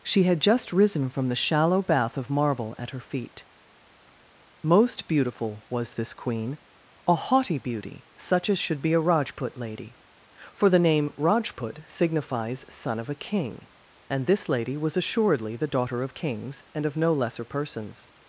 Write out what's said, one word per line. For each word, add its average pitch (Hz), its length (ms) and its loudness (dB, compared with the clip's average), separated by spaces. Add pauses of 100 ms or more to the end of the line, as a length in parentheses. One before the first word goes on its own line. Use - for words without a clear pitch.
She - 200 4
had 180 160 4
just 208 340 2
risen 175 360 4
from 131 200 -2
the 123 60 0
shallow 165 460 2
bath 135 360 2
of 120 120 -6
marble 139 480 0
at 120 120 -8
her 131 100 -8
feet. - 440 -8 (1200)
Most 196 440 4
beautiful 120 640 -2
was 120 260 -4
this 117 180 -4
Queen, 117 440 -4 (500)
a 170 80 4
haughty 254 420 0
beauty 117 460 -8 (120)
such - 340 0
as 196 100 2
should 147 220 -4
be 160 120 2
a 165 60 4
Rajput 156 600 0
lady; 110 360 -10 (600)
for 196 160 4
the 180 80 6
name 151 380 4
"Rajput" 160 680 -2
signifies 131 840 -2
Son - 300 -6
of 117 140 -6
a 143 40 -4
King, 139 520 -6 (420)
and 135 160 0
this 190 240 2
lady 123 300 0
was 151 180 -2
assuredly 147 600 0
the 151 100 -2
daughter 123 340 0
of 131 120 -6
Kings 123 500 -6 (100)
and 151 120 -4
of 143 100 -2
no 165 160 2
lesser 120 320 -2
persons. 117 640 -8 (200)